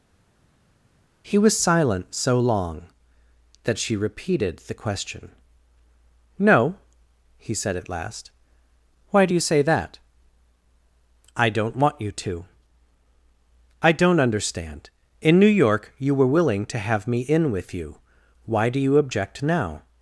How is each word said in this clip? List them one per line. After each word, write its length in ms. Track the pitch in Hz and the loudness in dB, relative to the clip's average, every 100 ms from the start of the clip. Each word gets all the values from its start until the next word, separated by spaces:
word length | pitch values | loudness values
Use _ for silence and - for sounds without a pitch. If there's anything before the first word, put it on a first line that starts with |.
| _ _ _ _ _ _ _ _ _ _ _ _ - | _ _ _ _ _ _ _ _ _ _ _ _ -2
He 120 | 202 | 2
was 180 | 214 - | 2 2
silent 560 | - 170 139 92 - | 2 2 2 0 -6
so 240 | - - 123 | -6 0 2
long 460 | 123 104 87 78 82 _ _ _ _ _ _ _ | 2 0 -2 -10 -16 _ _ _ _ _ _ _
that 160 | - 110 | -6 -6
she 160 | - 104 | -4 -4
repeated 600 | 104 - - 175 95 82 | -4 -6 -6 -4 -4 -8
the 180 | - 110 | -16 -10
question. 540 | 110 98 - - 87 _ _ _ _ _ _ _ _ _ _ - | -8 -8 -10 -14 -18 _ _ _ _ _ _ _ _ _ _ -2
"No," 380 | 208 156 131 196 _ _ _ _ _ _ | 4 4 2 -4 _ _ _ _ _ _
he 120 | - | -8
said 240 | 107 110 90 | -6 -4 -6
at 140 | - | -8
last. 400 | 87 98 - - _ _ _ _ _ _ _ _ | -10 -10 -14 -20 _ _ _ _ _ _ _ _
"Why 160 | 202 185 | 2 2
do 80 | |
you 80 | 175 | 0
say 240 | - 151 | 2 0
that?" 360 | 143 143 76 - _ _ _ _ _ _ _ _ _ _ _ _ _ - | 2 0 -2 -14 _ _ _ _ _ _ _ _ _ _ _ _ _ 0
"I 120 | 117 | 0
don't 280 | 107 107 127 | 0 -4 0
want 240 | 147 - | -2 -2
you 100 | 104 | -10
to." 340 | - 110 85 90 _ _ _ _ _ _ _ _ _ _ _ _ _ | -8 -8 -10 -12 _ _ _ _ _ _ _ _ _ _ _ _ _
"I 120 | 160 | 0
don't 260 | 160 180 175 | 4 2 4
understand. 680 | 123 107 - - 80 76 - _ _ _ | 2 0 -6 -8 -12 -14 -20 _ _ _
In 180 | 156 175 | 4 6
New 80 | 208 | 6
York 460 | 208 120 107 - _ | 6 4 2 -4 _
you 160 | 135 | -4
were 140 | 135 127 | 2 2
willing 380 | 156 160 101 | 2 2 -2
to 140 | 110 120 | -4 -8
have 280 | 101 107 120 | -4 -4 -2
me 140 | 120 | -4
in 320 | 127 160 160 | 0 0 0
with 200 | 98 - | -4 -6
you. 220 | 92 76 - _ _ _ _ | -12 -12 -16 _ _ _ _
Why 240 | - 110 117 | -4 -2 0
do 120 | 135 | 0
you 160 | 135 143 | 2 2
object 440 | 139 110 98 - | 2 -4 -6 -6
now? 420 | 143 170 92 76 _ _ | -2 -2 -4 -8 _ _